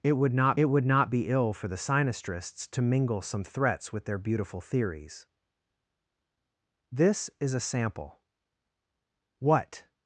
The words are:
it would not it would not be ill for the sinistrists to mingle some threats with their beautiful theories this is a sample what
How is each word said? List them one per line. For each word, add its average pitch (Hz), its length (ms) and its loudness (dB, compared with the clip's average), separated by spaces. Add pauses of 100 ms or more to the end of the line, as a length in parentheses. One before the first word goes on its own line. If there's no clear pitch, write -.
it 147 100 4
would 135 200 2
not 131 260 4
it 147 100 4
would 135 200 2
not 135 260 4
be 113 200 0
ill 120 240 2
for - 140 -8
the 92 100 -4
sinistrists 123 920 -4
to 131 100 -2
mingle 120 400 0
some 101 220 -6
threats 127 480 -2
with 107 140 -8
their 101 120 -4
beautiful 104 420 -4
theories 85 640 -6 (1700)
this 170 380 2 (100)
is 131 140 -2
a 127 60 -2
sample 110 600 -4 (1200)
what 143 460 0 (200)